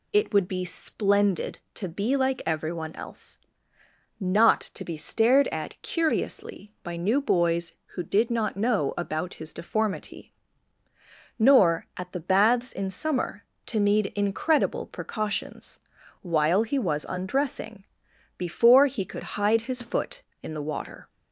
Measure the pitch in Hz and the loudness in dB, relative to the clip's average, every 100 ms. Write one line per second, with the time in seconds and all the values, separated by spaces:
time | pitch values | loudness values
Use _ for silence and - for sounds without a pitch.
0 | _ 208 208 202 185 185 180 - - - | _ 0 2 0 0 -4 -2 -4 -6 -2
1 | 202 202 208 180 - - _ - 180 170 | 2 4 2 0 -4 -8 _ -8 -6 -2
2 | 214 269 262 269 - 156 160 170 156 - | -2 0 0 -2 -4 -4 -4 -4 -8 -8
3 | 85 - - - _ _ _ _ _ _ | -10 -10 -12 -14 _ _ _ _ _ _
4 | _ _ 185 190 226 - - - 175 156 | _ _ -2 4 4 2 -4 -10 -8 -6
5 | - - 226 269 277 156 156 - - - | -6 0 4 4 2 -4 -8 -10 -8 -2
6 | 330 214 160 - - - 214 _ 175 170 | 0 0 -2 -6 -8 -12 -16 _ -8 -2
7 | 175 269 277 180 170 170 170 _ _ - | 0 0 2 2 4 0 -4 _ _ -8
8 | 165 196 233 233 214 190 226 202 139 - | 0 2 2 0 -2 -2 0 2 0 -2
9 | 160 156 175 - 160 - - 214 214 175 | -4 -4 -4 -8 -8 -8 -4 0 0 -2
10 | - - - _ _ _ _ _ _ _ | -8 -12 -16 _ _ _ _ _ _ _
11 | - - _ _ 226 277 175 165 - - | -20 -20 _ _ 6 8 6 2 -6 -10
12 | 156 175 165 190 220 247 247 - 196 - | -6 -8 0 2 4 2 -2 -4 -4 -2
13 | 311 277 - 196 _ _ - 220 202 208 | -2 0 -2 -8 _ _ -4 0 4 2
14 | 208 - 202 196 - 302 196 - - - | 0 -2 -2 -2 2 2 2 -4 -8 -10
15 | 165 - 208 - - - - - _ _ | -10 -4 -4 -4 -8 -10 -12 -12 _ _
16 | - _ 175 160 151 185 226 277 196 151 | -20 _ -2 0 4 2 2 0 0 -2
17 | - 185 190 269 285 - - - _ _ | -2 -6 -2 0 0 -4 -8 -12 _ _
18 | _ _ _ _ 175 - 233 254 277 269 | _ _ _ _ -8 4 8 8 6 0
19 | 185 147 175 - 202 226 220 247 - 156 | -6 -8 -8 -2 2 2 0 -6 -2 -2
20 | - - _ _ 160 156 147 143 - - | -2 -10 _ _ -8 -4 -4 -4 -6 -12
21 | - _ _ | -18 _ _